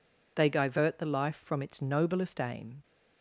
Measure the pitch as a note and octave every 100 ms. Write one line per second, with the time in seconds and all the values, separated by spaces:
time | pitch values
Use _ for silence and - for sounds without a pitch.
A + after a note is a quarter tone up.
0 | _ _ _ - D3+ D3+ C#3 B2+ D#3 -
1 | D#3+ C#3 C#3+ - - D3 C#3 - C3+ C#3+
2 | E3+ F#3 F3+ - B2 A#2 A2 C3+ - _
3 | _ _